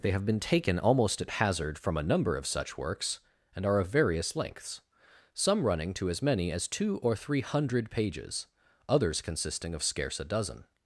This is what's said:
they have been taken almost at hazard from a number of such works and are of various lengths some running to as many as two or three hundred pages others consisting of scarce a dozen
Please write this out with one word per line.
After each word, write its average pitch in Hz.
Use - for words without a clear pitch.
they 104
have 98
been 110
taken 95
almost 117
at -
hazard 80
from 85
a 76
number 90
of 67
such -
works -
and 95
are 101
of 92
various 98
lengths -
some 202
running 90
to 92
as 85
many 101
as 87
two 202
or 117
three 143
hundred 123
pages 73
others 110
consisting 82
of 78
scarce -
a 73
dozen 98